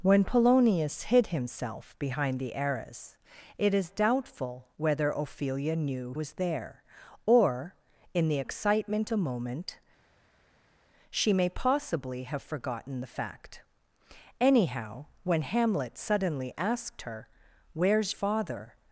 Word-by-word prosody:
When 195 +1 +7
Polonius 235 - +4
hid 245 0 +5
himself 125 -7 -6
behind 135 -1 -1
the 130 -3 -6
arras 140 -4 -4 0.4
it 205 0 +4
is 190 -4 0
doubtful 195 - -1
whether 150 -1 +1
Ophelia 145 +1 -3
knew 130 -5 -3
was 155 +1 -6
there, 165 -7 -4 0.4
or, 190 - +4 0.4
in 165 -2 +3
the 150 -2 +1
excitement 210 - 0
the 225 - 0
moment, 125 -2 -4 1.3
she 210 - +3
may 180 -1 +3
possibly 165 - -1
have 140 +2 -5
forgotten 130 -3 -6
the - - -7
fact. - - -9 0.8
Anyhow, 145 - +3 0.2
when 170 -3 +2
Hamlet 200 - 0
suddenly 170 -12 -1
asked 235 +8 -3
her, 115 -1 -10 0.5
"Where's 200 +5 +3
father?" 215 +1 -3
160 Hz, 115 wpm, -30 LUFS, 130-210 Hz, 1.3 s, When